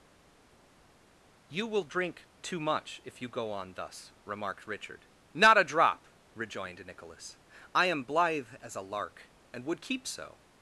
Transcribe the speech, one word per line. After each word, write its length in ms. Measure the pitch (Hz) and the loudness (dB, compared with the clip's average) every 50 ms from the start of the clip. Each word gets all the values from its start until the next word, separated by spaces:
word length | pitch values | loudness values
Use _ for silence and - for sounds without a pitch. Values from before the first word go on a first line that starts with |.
| _ - _ - - - - - - _ - - - - - - - - - - - - - - - - - _ _ - | _ -20 _ -20 -20 -20 -20 -20 -20 _ -20 -20 -20 -20 -20 -20 -20 -20 -20 -20 -20 -20 -20 -20 -20 -20 -20 _ _ -6
"You 160 | 139 175 226 | -4 -4 -2
will 180 | 226 214 208 175 | 2 2 0 0
drink 440 | 135 - 180 180 170 - - - - - - | 2 0 0 0 0 -4 -10 -20 -20 -20 -14
too 180 | - - 185 170 | -8 -6 -4 -2
much 400 | 151 156 151 107 - - - - - | 0 2 0 0 -2 -6 -16 -14 -14
if 180 | 127 - - | -16 -10 -10
you 60 | 127 120 | -10 -6
go 240 | - 127 117 107 | -4 -4 -4 -2
on 220 | 101 98 92 95 90 | -4 -6 -6 -8 -8
thus," 380 | - 87 76 - - - - - - _ | -10 -10 -10 -10 -16 -18 -18 -20 -20 _
remarked 400 | - 104 104 104 98 92 - - | -8 -6 -4 -4 -4 -4 -6 -6
Richard. 400 | 110 104 95 - - - - - - - - - _ | -8 -8 -8 -8 -12 -14 -16 -18 -20 -20 -20 -20 _
"Not 240 | - 151 208 220 220 | 2 8 8 10 10
a 80 | 208 180 | 8 6
drop," 440 | 135 143 165 151 117 85 - - - - - _ _ - | 4 4 6 6 6 4 0 -10 -20 -20 -20 _ _ -8
rejoined 500 | 110 113 101 - 113 95 90 90 95 95 | -8 -8 -6 -6 -8 -8 -8 -10 -14 -16
Nicholas. 540 | 92 87 - 87 82 82 - - - - _ - - - - - - - | -16 -16 -16 -16 -18 -16 -16 -16 -18 -18 _ -20 -20 -20 -20 -20 0 2
"I 120 | 160 175 | 4 4
am 180 | 185 170 147 123 | 4 2 0 -2
blithe 500 | 123 143 160 175 165 160 147 123 110 127 - | 2 4 4 4 4 2 -2 -4 -8 -16 -16
as 160 | - 117 - | -14 -8 -8
a 60 | 107 | -8
lark, 500 | 98 95 104 104 95 85 - - - - - - - - | -6 -4 -4 -4 -4 -4 -8 -18 -20 -20 -20 -20 -20 -14
and 120 | - 123 123 | -12 -8 -4
would 160 | 151 170 - | -4 -4 -4
keep 260 | - - 262 - - | -4 -6 -6 -6 -6
so. 340 | - - - 73 78 78 - - _ _ _ | -10 -10 -10 -12 -14 -16 -20 -20 _ _ _